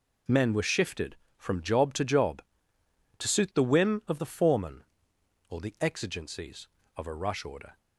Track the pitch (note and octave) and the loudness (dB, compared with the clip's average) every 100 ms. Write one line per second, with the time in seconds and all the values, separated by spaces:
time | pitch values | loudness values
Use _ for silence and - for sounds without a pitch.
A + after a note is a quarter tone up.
0 | _ _ - C3 B2 G#2 - - F3+ - | _ _ 0 2 4 2 0 0 0 -2
1 | C#2+ - _ _ - F#2 E2 A2+ C#3+ - | -8 -8 _ _ -4 -4 0 2 2 0
2 | C3+ C#3 G2 D2+ _ _ _ _ _ _ | 2 2 2 -2 _ _ _ _ _ _
3 | _ _ - - G3 - B2+ D3 G3 G#3 | _ _ -2 0 2 2 4 4 4 0
4 | - D3 D#3 - E3+ B2+ E2 C2 _ _ | -4 -6 -6 2 4 4 -2 -10 _ _
5 | _ _ _ _ _ E2+ F#2+ - D#3+ - | _ _ _ _ _ -8 -8 -4 -4 -4
6 | G2+ F2 D#2 - D#2 - - _ _ - | -8 -8 -10 -12 -12 -16 -20 _ _ -12
7 | E2 D#2 G2 G2 C#2+ C#2 - _ _ | -10 -4 -4 -4 -10 -14 -18 _ _